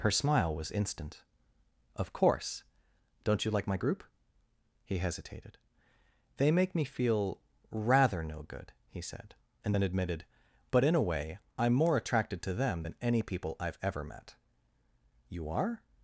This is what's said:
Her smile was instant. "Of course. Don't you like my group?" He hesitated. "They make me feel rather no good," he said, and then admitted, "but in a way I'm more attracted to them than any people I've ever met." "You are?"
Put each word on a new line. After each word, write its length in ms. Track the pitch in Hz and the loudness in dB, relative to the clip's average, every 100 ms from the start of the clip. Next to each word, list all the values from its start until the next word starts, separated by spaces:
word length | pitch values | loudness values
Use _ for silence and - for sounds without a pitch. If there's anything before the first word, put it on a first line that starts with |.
Her 80 | 110 | 2
smile 460 | - 143 147 82 | 2 2 2 2
was 160 | 78 78 | -2 -4
instant. 520 | 101 101 - 76 - _ _ _ _ _ _ _ | -2 -2 -4 -10 -12 _ _ _ _ _ _ _
"Of 200 | - 95 | -6 -6
course. 500 | - 185 - - - _ _ _ _ _ _ 110 | 2 2 2 -4 -12 _ _ _ _ _ _ 0
Don't 180 | 104 | 0
you 80 | 110 | 0
like 160 | 104 101 | -2 0
my 80 | 95 | -2
group?" 260 | 131 190 - _ _ _ _ _ _ _ _ | -2 -4 -10 _ _ _ _ _ _ _ _
He 140 | 95 | -2
hesitated. 580 | 90 - - - - - _ _ _ _ _ _ _ - | -2 -4 -12 -14 -16 -20 _ _ _ _ _ _ _ 0
"They 140 | 143 | 2
make 220 | 170 185 | 4 2
me 120 | 165 143 | 0 -4
feel 560 | - 123 107 98 - _ _ _ | 0 2 2 0 -4 _ _ _
rather 540 | 110 110 135 131 90 | -4 4 6 6 2
no 200 | 80 78 | -6 -8
good," 280 | 73 - - _ _ | -10 -12 -14 _ _
he 140 | 87 | -12
said, 340 | - - - - _ _ | -10 -12 -16 -20 _ _
and 140 | 107 | -2
then 80 | 101 | 2
admitted, 420 | 95 92 87 82 - _ _ _ _ | 2 0 -2 -4 -8 _ _ _ _
"but 140 | 123 | 4
in 100 | 139 | 4
a 80 | 170 | 2
way 380 | 95 76 78 80 _ - | 2 -2 -4 -10 _ -2
I'm 160 | 120 | 2
more 240 | 123 170 135 | 4 4 2
attracted 460 | - 117 107 87 | 2 0 0 -4
to 100 | - | -4
them 300 | 95 131 85 | -2 -2 -2
than 160 | 82 - | -6 -4
any 220 | 120 120 | 0 0
people 320 | - 87 80 - | 0 -4 -4 -4
I've 180 | 87 - | -6 -4
ever 220 | 95 78 | -4 -4
met." 320 | 73 53 - - _ _ _ _ _ _ _ _ _ | -8 -12 -18 -20 _ _ _ _ _ _ _ _ _
"You 200 | 87 78 | -8 -4
are?" 360 | 87 196 233 _ _ | -2 -2 -6 _ _